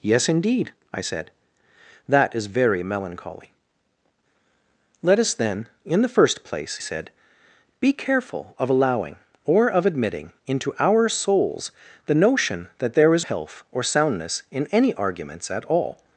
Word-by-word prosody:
Yes, 115 +4 +3
indeed, 175 +10 +1 0.2
I - - -5
said; - - -6 0.8
that 140 -3 +4
is 110 -2 -3
very 100 -4 +1
melancholy. 95 -2 -8 1.5
Let 190 +6 +5
us 230 -3 +3
then, 110 -1 -3 0.2
in 170 +7 +2
the 255 - +2
first 245 - +4
place, - - -7
said, - - -8 0.7
be 270 +1 +4
careful 265 -1 -3
of 130 - -1
allowing 125 - +1 0.3
or 230 +4 +4
of 185 -2 +2
admitting 105 - -2 0.2
into 135 +1 -3
our 220 +7 +4
souls 225 - 0 0.4
the 150 - +2
notion 160 - +2
that 120 -3 -4
there 155 +2 +7
is 170 0 +1
health 75 - -7
or 125 - -3
soundness 150 +4 0
in 140 +2 -4
any 235 +2 +4
arguments 85 -5 -6
at - - -5
all. - - -1
140 Hz, 145 wpm, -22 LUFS, -, 1.5 s, there